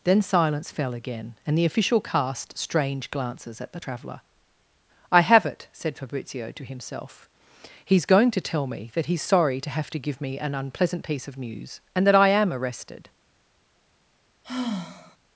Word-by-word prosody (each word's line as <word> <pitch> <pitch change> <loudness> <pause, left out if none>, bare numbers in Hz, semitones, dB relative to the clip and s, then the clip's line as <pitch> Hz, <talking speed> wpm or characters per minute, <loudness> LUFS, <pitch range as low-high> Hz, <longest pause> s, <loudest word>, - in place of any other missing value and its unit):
Then 190 +4 +5
silence 165 -7 +1
fell 130 -5 -3
again, 115 -1 -9
and 155 +1 +1
the 170 - +3
official 220 +6 +3
cast 130 -7 -3
strange 140 -4 -2
glances 120 -4 -6
at - - -10
the 175 - -11
traveller." 130 -7 -10 0.9
I 175 -1 +10
have 225 +3 +8
it," - - -7
said 160 -4 -6
Fabrizio 130 -3 -7
to 140 - -12
himself;" 125 -5 -11 0.6
he's 185 -6 +4
going 205 +8 +7
to 190 - -1
tell 145 -7 -3
me 110 -1 -9
that 165 - -1
he's 170 -2 -1
sorry 155 -9 +3
to 145 - -7
have 155 0 -4
to 155 - -4
give 145 0 -6
me 135 -1 -5
an 150 -1 -4
unpleasant 170 +6 -2
piece 145 -4 -5
of 140 -1 -12
news, 115 -5 -10 0.2
and 190 +2 +3
that 200 - +8
I 195 0 +9
am 205 -2 +4
arrested." 125 -1 -7
145 Hz, 170 wpm, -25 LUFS, 130-175 Hz, 0.9 s, I